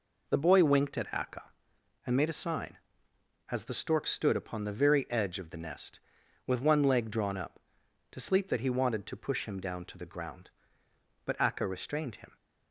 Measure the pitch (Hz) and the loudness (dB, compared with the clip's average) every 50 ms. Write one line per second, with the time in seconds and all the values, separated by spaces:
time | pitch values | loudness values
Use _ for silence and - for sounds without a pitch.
0 | _ _ _ _ _ _ 143 139 147 170 190 190 170 143 143 139 143 - - - | _ _ _ _ _ _ -2 2 4 6 6 6 8 6 6 4 4 0 -2 -6
1 | 107 - - 80 - - - - - - _ _ _ _ _ _ _ _ _ _ | -6 -4 -4 -6 -6 -6 -10 -14 -14 -16 _ _ _ _ _ _ _ _ _ _
2 | _ 127 123 131 147 156 156 - - 175 165 120 82 - - - _ _ _ _ | _ 0 2 2 2 0 0 -2 -2 -2 -2 -4 -4 -8 -12 -20 _ _ _ _
3 | _ _ _ _ _ _ _ _ _ - 123 113 - - 123 - - - 160 156 | _ _ _ _ _ _ _ _ _ -6 -6 -4 -4 -4 -6 -4 0 0 0 0
4 | - - - - - 147 110 101 - - - 107 104 104 104 113 139 147 147 143 | 0 -2 -2 2 2 2 2 2 -2 -4 -6 -4 -4 -4 0 2 4 4 4 4
5 | - - 117 117 104 95 90 98 85 78 85 82 82 80 73 - - - - - | 2 0 0 0 0 0 -4 -8 -10 -8 -8 -8 -8 -8 -8 -8 -10 -12 -12 -16
6 | _ _ _ _ _ _ _ _ _ - 127 120 127 151 151 147 143 135 131 123 | _ _ _ _ _ _ _ _ _ -2 -2 2 4 4 4 6 6 4 4 2
7 | 113 110 101 113 104 98 98 95 85 - _ - _ _ _ _ _ _ _ _ | 0 0 -2 0 0 0 -2 -4 -6 -8 _ -20 _ _ _ _ _ _ _ _
8 | _ _ - 131 - - 190 196 190 196 175 117 - 135 123 127 131 123 117 104 | _ _ -6 -4 0 2 2 2 2 0 -2 0 0 0 0 2 2 2 0 -2
9 | 104 - - - - - 131 - - 110 98 95 90 92 90 90 87 - - 85 | -4 -6 -10 -6 -4 -2 -2 -2 -2 -4 -6 -4 -4 -4 -4 -4 -8 -10 -10 -12
10 | 90 87 - 90 82 80 67 80 90 - _ _ _ _ _ _ _ _ _ _ | -12 -8 -6 -6 -6 -6 -8 -12 -18 -20 _ _ _ _ _ _ _ _ _ _
11 | _ _ _ _ _ - 135 - 139 117 - - 113 95 92 - - - - 151 | _ _ _ _ _ -6 -2 0 0 0 0 -2 -2 -2 -2 -6 -6 -6 -6 -4
12 | 160 123 107 - - - - _ _ _ _ _ _ _ | -4 -6 -8 -10 -16 -20 -20 _ _ _ _ _ _ _